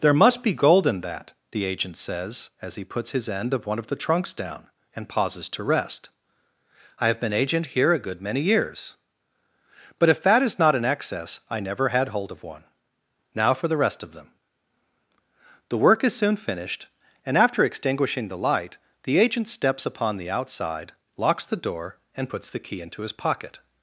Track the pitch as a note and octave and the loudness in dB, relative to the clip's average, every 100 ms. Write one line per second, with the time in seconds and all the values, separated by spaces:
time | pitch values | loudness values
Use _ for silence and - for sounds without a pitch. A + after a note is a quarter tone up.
0 | D3+ C#3+ G#3+ A#3 A3+ C#3+ C#3 F#3 D3+ G2 | 4 6 6 4 -2 4 6 6 4 -2
1 | F2 E2 - _ _ G#2+ F#2+ F#2+ F#2 E2+ | -6 -8 -12 _ _ -4 -4 -4 -6 -6
2 | - F2 F#2+ A#2 - _ F#2+ G#2 F#2+ A#2+ | -6 -4 -4 -6 -8 _ -10 -10 -6 -6
3 | A2+ C3+ A2+ G2 A#2 B2+ G#2+ G#2+ A2 C3+ | -4 -4 -4 -4 -2 -2 -2 -4 -4 -6
4 | - E3+ F3+ - F2+ - - _ _ - | 0 0 0 -8 -8 -10 -16 _ _ -12
5 | G#2+ - F#2+ F2+ E2+ - G#2+ D3+ - - | -4 0 0 -2 -8 -6 0 -2 -2 -10
6 | - _ _ _ _ _ _ _ - - | -12 _ _ _ _ _ _ _ -20 0
7 | A#2 A2+ A2+ G#2+ C3 E3 E3 B2+ C#3+ E3 | 0 2 0 0 0 -2 -2 0 2 2
8 | G2+ F2+ G2+ B2 E3+ G#3+ E2 D2+ - - | -2 -6 -4 -2 0 0 0 -6 -10 -12
9 | _ _ _ _ _ _ _ - - _ | _ _ _ _ _ _ _ -20 -20 _
10 | E3 D#3+ F#3 A#3 C4 - D#3+ C3+ A#2 C#3+ | 4 6 6 6 4 4 4 4 0 -2
11 | - F2+ E2+ - _ A2+ F#2+ G2+ C3 B2 | -4 -6 -6 -8 _ -6 -4 0 2 2
12 | C3 G#2 G2+ F2+ E2+ D2+ _ _ _ _ | 0 -2 -6 -10 -12 -16 _ _ _ _
13 | _ _ _ A2 A2 C3 E3 D#3 A#2+ - | _ _ _ 0 2 2 0 2 0 0
14 | F2 D2+ - _ _ _ _ _ _ _ | -10 -14 -20 _ _ _ _ _ _ _
15 | _ _ _ _ - - _ A2+ C#3+ A3 | _ _ _ _ -20 -20 _ 4 6 6
16 | B3+ - G#3 G#3 - F2+ F#2 - - _ | 2 2 0 0 -2 -6 -6 -10 -12 _
17 | _ _ - D3 A#3+ - C#3 - C3+ C3+ | _ _ 0 4 4 4 2 2 -2 0
18 | C3 - G#2 F2+ B2 B2 F2 - _ _ | -2 -2 -6 -2 0 0 -2 -16 _ _
19 | - D3 A#3 A#3+ G#3+ - C3+ C3+ - - | 0 2 4 2 -4 0 0 0 -6 -2
20 | A2+ G2+ F2 G#2 C3+ - E2+ D#2+ D#2 _ | -2 -2 -4 -4 -4 -4 -4 -6 -10 _
21 | _ - A#2 E3 - F#3+ A2+ E2+ F2 - | _ -2 0 0 -4 -4 -4 -4 -8 -12
22 | _ - C3 G2 - A#2 - F#2+ E2+ - | _ -8 -6 -6 -8 -10 -8 -10 -10 -8
23 | G#2+ - E3 - - - _ _ | -10 -4 -4 -4 -8 -16 _ _